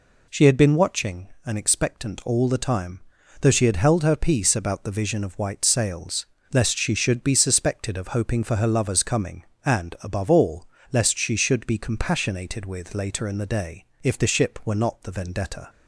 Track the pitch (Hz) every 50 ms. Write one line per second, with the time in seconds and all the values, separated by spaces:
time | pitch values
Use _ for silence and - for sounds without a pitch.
0 | _ _ _ _ _ _ - - 156 139 135 127 147 143 151 156 190 - - -
1 | - 107 90 87 92 - - - - 127 110 107 101 - - - 160 - _ _
2 | - 107 90 - - - 117 120 127 123 127 127 - - 123 98 90 90 90 95
3 | - - _ _ _ _ - - - 139 127 - 127 117 107 87 101 147 160 175
4 | 151 160 156 - - - 160 113 95 - - 110 95 104 98 - _ 113 98 110
5 | 107 98 - 104 98 92 - - 104 98 101 _ - - - 123 113 98 87 85
6 | 85 92 - - - _ _ _ _ _ - 127 113 - - - - - 110 -
7 | - - 120 120 _ 143 135 - - 135 - - - 156 - _ - - 90 95
8 | 92 - - 120 110 - 123 117 110 - 120 98 110 113 110 113 107 98 95 -
9 | - - 127 113 95 85 82 85 - _ _ _ _ 147 127 98 85 85 - -
10 | - 110 95 101 98 127 165 170 120 82 76 78 - - _ _ - - - 120
11 | 110 - - - - - 117 104 - - 135 113 - - 113 104 - - 110 -
12 | - - 175 - - - 98 90 92 87 - 113 98 95 92 90 87 - - 104
13 | 98 98 - - 117 104 98 101 104 98 117 107 92 82 80 - _ _ _ _
14 | - 131 - - 127 - - - 135 - _ - - 113 107 104 117 110 - _
15 | - - 90 104 90 90 90 98 98 - - - 85 - _ _ _